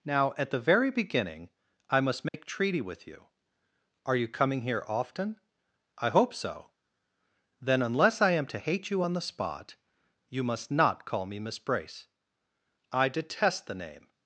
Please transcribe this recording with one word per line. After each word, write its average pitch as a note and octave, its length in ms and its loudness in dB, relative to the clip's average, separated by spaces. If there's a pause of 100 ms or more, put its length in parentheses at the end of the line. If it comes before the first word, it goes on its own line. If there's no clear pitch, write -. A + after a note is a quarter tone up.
"Now, C#3 340 2
at C#3 140 -2
the C3 100 0
very G#3+ 300 4
beginning, G#2 600 -2 (400)
I C3+ 100 6
must C3+ 240 0
make - 220 -8
treaty F#3+ 340 -2
with F#2 260 -10
you. D2 220 -18 (800)
Are B2+ 100 2
you A#2+ 120 0
coming C3+ 340 0
here A#2 260 -2
often?" F#3+ 520 -4 (580)
"I A#2+ 120 -2
hope F#3+ 240 4
so." D#2 360 -10 (920)
"Then, C3 220 2
unless C#3+ 400 2
I F#3+ 100 4
am D#3 160 0
to A2 100 -8
hate F#3 340 -4
you F#3+ 120 0
on F3 140 -2
the F3 60 -2
spot, - 560 -8 (520)
you B2+ 160 -2
must A#2+ 260 -2
not C#3+ 360 4
call G2 200 -2
me G2+ 120 -8
Miss G#2+ 200 -8
Brace. F#2+ 500 -4 (840)
I C3 160 2
detest - 580 0
the G#2 80 -8
name! E2 340 -12 (160)